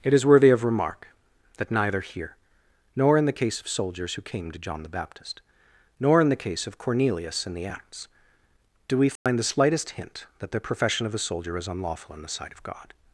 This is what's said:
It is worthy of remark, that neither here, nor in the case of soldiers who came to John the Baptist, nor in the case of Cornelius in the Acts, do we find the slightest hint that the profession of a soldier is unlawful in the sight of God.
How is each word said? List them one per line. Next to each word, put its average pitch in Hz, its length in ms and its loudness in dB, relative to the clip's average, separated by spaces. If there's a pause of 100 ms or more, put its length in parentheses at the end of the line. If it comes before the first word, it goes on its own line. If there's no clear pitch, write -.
It 139 120 4
is 127 100 4
worthy 139 240 10
of 120 140 6
remark, 110 460 -2 (480)
that - 120 -6
neither 104 320 0
here, - 340 -12 (600)
nor 143 240 4
in 151 60 2
the 143 140 0
case 113 220 -2
of - 60 -14
soldiers 90 480 -6
who - 80 -10
came 87 260 -8
to 80 80 -12
John 80 240 -8
the 78 80 -12
Baptist, - 540 -10 (560)
nor 147 200 4
in 156 100 4
the 135 120 -2
case 90 240 -8
of - 140 -12
Cornelius 117 680 -2
in 92 80 -8
the 87 140 -8
Acts, - 420 -14 (800)
do 131 80 0
we 135 140 4
find 123 280 -2
the 113 60 -2
slightest 147 460 0
hint - 360 -14 (120)
that - 140 -10
the 113 100 -4
profession 113 440 -2
of 107 80 -6
a 110 40 -6
soldier 85 400 -6
is 87 100 -8
unlawful 87 480 -8
in 76 60 -16
the 78 80 -14
sight - 240 -12
of - 100 -20
God. - 300 -14 (200)